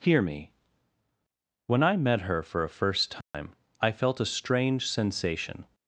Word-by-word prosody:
"Hear 165 -5 +6
me: 75 -4 -7 1.2
"When 125 +5 +3
I 180 +5 +5
met 120 - +2
her 90 -3 -2
for 85 +1 -3
a 80 - -3
first 100 0 +1
time - - -12 0.2
I 110 - +4
felt 130 +3 -1
a - - +1
strange 130 +4 0
sensation. 100 -6 -2
110 Hz, 155 wpm, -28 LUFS, 95-130 Hz, 1.2 s, Hear